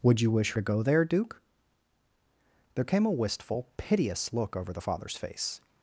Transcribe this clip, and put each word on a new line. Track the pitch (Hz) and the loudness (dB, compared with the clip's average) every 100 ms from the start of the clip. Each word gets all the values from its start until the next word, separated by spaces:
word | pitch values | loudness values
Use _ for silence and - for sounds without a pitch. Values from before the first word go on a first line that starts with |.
"Would | 123 117 | 6 6
you | 117 | 4
wish | 110 104 | 2 0
to | 113 | -2
go | 101 107 | 0 0
there, | 117 156 | 2 2
Duke?" | 165 175 233 - _ _ _ _ _ _ _ _ _ _ _ _ _ - | 2 0 -2 -10 _ _ _ _ _ _ _ _ _ _ _ _ _ -4
There | |
came | 127 196 220 | 0 2 2
a | 147 | 2
wistful | 107 - - 113 - - | -2 -4 -6 -6 -6 -14
piteous | - 208 117 85 - | 0 0 2 -2 -4
look | 117 107 | -2 -2
over | 92 90 | -4 -6
the | 87 | -6
father's | 101 85 - - | -4 -4 -6 -8
face. | - - - - _ _ | -10 -6 -8 -8 _ _